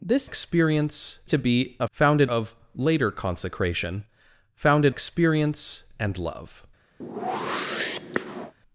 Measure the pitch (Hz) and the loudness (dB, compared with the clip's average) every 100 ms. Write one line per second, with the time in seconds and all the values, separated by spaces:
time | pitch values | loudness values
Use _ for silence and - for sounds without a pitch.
0 | 170 269 - - - 170 160 151 147 - | 2 0 0 -4 0 2 4 2 0 -2
1 | - - - 147 123 120 127 - 117 - | -6 -8 0 2 4 2 0 -4 -6 2
2 | 147 151 131 117 107 - - - 139 160 | 4 6 4 2 -2 -10 -16 -2 0 2
3 | 113 - 95 87 90 - 92 85 87 98 | 0 0 -2 -2 -4 -2 -2 0 -4 -6
4 | - _ _ _ _ _ 151 147 143 - | -10 _ _ _ _ _ 4 6 4 2
5 | - - 165 156 151 147 - - - - | -2 2 2 4 0 -2 -6 -8 -14 -4
6 | 104 92 80 - 78 - - _ _ _ | -4 -2 -6 -8 -16 -18 -20 _ _ _
7 | - - - - - - - - - - | -12 -8 -6 -4 -4 -2 -2 -2 -2 -4
8 | - - - - - _ _ | -6 -8 -8 -12 -14 _ _